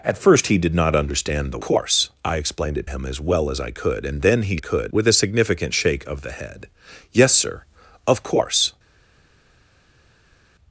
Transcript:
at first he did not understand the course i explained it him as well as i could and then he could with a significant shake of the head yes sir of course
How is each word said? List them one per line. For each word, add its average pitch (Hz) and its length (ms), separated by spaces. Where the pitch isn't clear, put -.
at 110 140
first 170 300
he 104 100
did 85 160
not 80 220
understand 71 560
the - 100
course - 500
i 82 140
explained 76 400
it - 100
him 65 180
as 65 160
well 80 300
as 65 100
i 62 100
could 62 360
and 71 160
then 113 220
he 95 140
could 64 360
with 110 160
a 110 60
significant 104 600
shake 73 340
of 71 140
the 64 100
head - 360
yes 127 220
sir - 320
of 127 160
course - 500